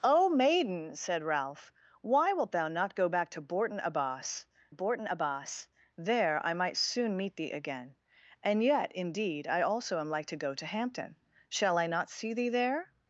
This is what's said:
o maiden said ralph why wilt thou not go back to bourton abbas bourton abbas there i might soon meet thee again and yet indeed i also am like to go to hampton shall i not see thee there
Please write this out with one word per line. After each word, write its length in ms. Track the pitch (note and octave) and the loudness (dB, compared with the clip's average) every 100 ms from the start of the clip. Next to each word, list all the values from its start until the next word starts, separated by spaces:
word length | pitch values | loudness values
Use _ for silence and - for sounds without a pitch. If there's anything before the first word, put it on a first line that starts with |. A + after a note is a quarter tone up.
o 260 | B3 D#4 F#4 | 6 6 6
maiden 640 | D4 C4+ F4 B3 F3 D#3 | 6 6 4 2 -2 -6
said 260 | - - E3+ | -8 -2 -2
ralph 500 | D#3 D3+ C#3 D3 - _ _ _ | 0 0 -2 -8 -18 _ _ _
why 320 | G#3 C4+ F4 | 2 4 4
wilt 180 | F#4+ A3 | 2 0
thou 140 | F3 D#3 | 0 0
not 280 | E3 G3 | 0 -2
go 120 | - F3+ | 2 2
back 220 | F3 F3 | 2 -2
to 100 | - | -6
bourton 400 | C#3 F3 A3 G#3 | -4 -2 0 -2
abbas 640 | E3+ D#3 C3+ C3 - - - _ _ | -2 0 -2 -4 -8 -10 -14 _ _
bourton 380 | D3 F#3+ A#3+ A3 | -6 -2 -2 -4
abbas 600 | F3 D3+ C#3 C#3+ - - _ _ | -2 -2 -2 -8 -14 -16 _ _
there 480 | - E3+ A#3+ F3 D3+ | -8 -2 2 2 0
i 120 | - | -2
might 220 | F3 F3+ - | 0 -2 -2
soon 380 | - B3 A#3 | -2 0 0
meet 220 | F#3+ G3 - | 0 -4 -6
thee 140 | D#3+ | -8
again 440 | D3 D3 C3 B2+ - _ _ - - | -6 -6 -8 -10 -18 _ _ -20 -4
and 200 | G3+ G#3+ | 0 4
yet 280 | A#3+ C#4+ - | 4 2 0
indeed 540 | F#3 F3 E3+ G#3 D3 C#3+ | -4 -4 -2 -2 -2 -2
i 140 | E3+ | 0
also 380 | E3+ A3+ - E3+ | 2 0 -2 -4
am 100 | D#3 | -2
like 160 | D#3 D3 | -4 -4
to 100 | D#3 | -6
go 180 | D3 | -6
to 100 | C#3 | -6
hampton 520 | D3+ G#3 B3 - - - _ _ _ | -6 -4 -4 -6 -10 -14 _ _ _
shall 300 | - G3 E3+ | 0 2 2
i 80 | |
not 240 | E3+ E3+ - | 2 0 -2
see 240 | - A3 | -6 -4
thee 160 | A3+ A#3+ | -2 0
there 420 | A#3+ B3 C#4+ F#4+ _ | 2 0 -2 -6 _